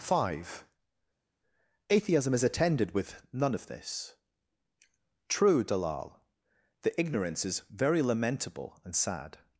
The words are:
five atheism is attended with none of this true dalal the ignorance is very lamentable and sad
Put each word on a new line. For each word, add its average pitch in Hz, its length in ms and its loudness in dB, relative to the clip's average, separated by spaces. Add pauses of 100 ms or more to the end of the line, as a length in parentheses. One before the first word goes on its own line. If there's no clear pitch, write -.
five 92 640 -2 (1200)
atheism 160 420 4
is 123 100 2
attended 127 520 2
with - 280 -2 (120)
none 131 200 0
of - 140 -6
this - 480 -12 (1120)
true 170 380 4
dalal 85 600 -4 (580)
the - 160 0
ignorance 104 460 -2
is 92 240 -4
very 143 320 0
lamentable 117 840 -2
and 87 100 -10
sad 76 460 -4 (180)